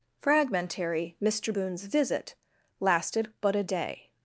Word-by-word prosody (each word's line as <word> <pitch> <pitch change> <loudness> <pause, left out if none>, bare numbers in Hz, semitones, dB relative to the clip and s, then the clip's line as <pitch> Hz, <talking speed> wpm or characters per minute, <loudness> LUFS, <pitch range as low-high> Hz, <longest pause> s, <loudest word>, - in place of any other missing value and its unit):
FRAGMENTARY 180 - +1
Mister 215 +1 +1
Boone's 190 -2 -3
visit 300 - 0 0.4
lasted 205 +4 +1
but 200 -1 +2
a 205 - +1
day. 185 -2 -4
200 Hz, 115 wpm, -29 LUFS, 180-225 Hz, 0.4 s, but